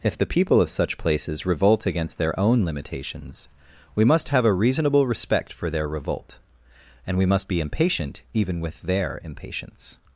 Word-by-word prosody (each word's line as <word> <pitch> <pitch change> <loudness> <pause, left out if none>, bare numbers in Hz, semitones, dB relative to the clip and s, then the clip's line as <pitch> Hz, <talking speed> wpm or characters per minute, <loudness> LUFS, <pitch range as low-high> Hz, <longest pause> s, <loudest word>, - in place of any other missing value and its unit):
If - - 0
the - - +1
people - - +3
of - - +3
such - - +1
places 75 0 -1
revolt 100 +5 +3
against 85 -4 -2
their 80 -2 -1
own 110 +1 +4
limitations, 70 -4 -8 0.4
we 110 - +3
must 155 +8 +4
have 130 -4 +3
a 110 - +5
reasonable 140 - +3
respect 120 -3 -1
for 85 - -5
their 75 -1 -2
revolt, 75 -1 -6 0.7
and 90 0 -2
we 95 - +3
must 95 +1 +2
be 90 -3 -1
impatient 80 - -1
even 95 -6 -1
with 80 -1 -7
their 95 +2 -2
impatience. 80 -4 -9
90 Hz, 170 wpm, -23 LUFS, 80-110 Hz, 0.7 s, a